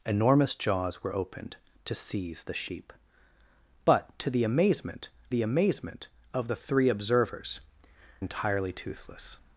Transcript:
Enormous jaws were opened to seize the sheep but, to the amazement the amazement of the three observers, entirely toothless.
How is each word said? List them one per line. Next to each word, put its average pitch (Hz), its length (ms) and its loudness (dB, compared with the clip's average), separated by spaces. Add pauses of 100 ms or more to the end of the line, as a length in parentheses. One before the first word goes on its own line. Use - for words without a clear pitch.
Enormous 123 500 4
jaws 92 480 -2
were 95 120 -4
opened - 420 -6 (280)
to - 100 -4
seize 90 480 -6
the - 100 -8
sheep - 400 -8 (920)
but, 127 340 4
to - 100 -2
the 123 140 2
amazement 131 680 0 (180)
the 120 140 0
amazement 135 680 0 (260)
of 120 160 -2
the 117 80 -2
three 131 340 4
observers, 107 720 0 (580)
entirely 95 540 -2
toothless. - 680 -10 (180)